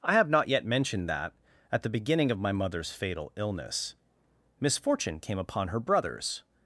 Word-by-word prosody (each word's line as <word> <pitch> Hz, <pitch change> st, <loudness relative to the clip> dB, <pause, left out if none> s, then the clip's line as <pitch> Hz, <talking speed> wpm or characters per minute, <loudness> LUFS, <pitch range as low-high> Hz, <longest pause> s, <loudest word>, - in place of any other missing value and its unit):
I -, -, +4 dB
have 220 Hz, -7 st, +7 dB
not 150 Hz, 0 st, +5 dB
yet 135 Hz, 0 st, +3 dB
mentioned 115 Hz, -6 st, +1 dB
that, -, -, -2 dB, 0.4 s
at -, -, +1 dB
the -, -, -1 dB
beginning 135 Hz, +5 st, +2 dB
of 115 Hz, -, -1 dB
my 100 Hz, 0 st, 0 dB
Mother's 90 Hz, -5 st, -2 dB
fatal 95 Hz, -3 st, -5 dB
illness, 95 Hz, -10 st, -3 dB, 0.6 s
misfortune 145 Hz, -, +1 dB
came 100 Hz, +5 st, -5 dB
upon 95 Hz, +1 st, -3 dB
her 115 Hz, -, -2 dB
brothers. 115 Hz, -, 0 dB
105 Hz, 170 wpm, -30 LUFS, 95-135 Hz, 0.6 s, have